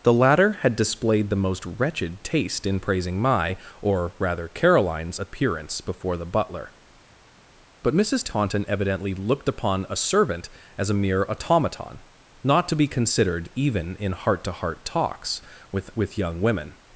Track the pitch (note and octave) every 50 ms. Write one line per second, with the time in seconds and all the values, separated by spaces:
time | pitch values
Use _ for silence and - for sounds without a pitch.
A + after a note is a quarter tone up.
0 | - A#2+ A#2+ A#2+ B2+ C3 D3 E3+ F#3+ G#3+ G#3 - - C3+ A2 A2+ A2 - - -
1 | - A2+ A2 G#2+ G#2 G2+ G#2 G2 G2 F#2+ F#2 - - F2+ F2+ G#2 B2+ D3+ D#3+ -
2 | F#2+ E2+ F2 G2 - - - D#3 G#2 F2+ - - - G2 G2 F#2+ - - G2 F#2
3 | F2 F2+ F2 F#2+ A#2 C3+ C3 G2 D#2+ F2 F#2+ - - - - - - G#2 G2 F2+
4 | F2 E2+ - - G2 F2+ F2 E2+ E2+ E2 - - - F3+ F3+ C#3+ G2+ F2 E2 D#2+
5 | E2 E2+ - - G2 - - - C#3 A#2 F2 D#2 D#2 - - - - - F2+ -
6 | - F#2 F2+ E2+ E2+ E2+ G2 A2 G#2 - F2 E2 A1+ - - - _ - - -
7 | - _ - - - - - - - - - - - _ - _ - B2+ C3+ F3+
8 | G#3+ - - - - - - A2 G#2 G2 - G#2 G2+ - G2+ G2 G2+ G2 F#2+ F2+
9 | F#2+ G2+ F#2+ F#2 F#2+ G#2+ C3+ C3+ - C#3 - - - G#2 F#2+ F#2+ F#2+ - G2+ -
10 | - - - G#3 G#3 C3 E2+ E2+ - - - - - - - - G2 G2+ G#2+ G2+
11 | G2+ F#2+ F#2+ F#2+ G2 - G#2+ - - - E3+ E3 - - - - - - - -
12 | - - - - - _ - - - C3 C#3+ E3+ F3 - E3 D3+ D3+ C#3 - C#3
13 | A#2 G#2+ - - G#2+ F#2 E2+ E2+ E2+ - - B2+ C#3 C#3+ A2 F#2 D#2+ F2 F#2 E2+
14 | G#2 F#2+ F#2 - - A2+ G2+ F2 - G2 F2 - - E2+ D#2 - - - - E3+
15 | D3 - - - - - - - - - - - - - - G2 - - - A2
16 | G2+ F#2+ - G#2+ F#2+ E2+ E2+ E2+ F#2+ A#2 A2 F2 D2+ D#2+ - - _ _ -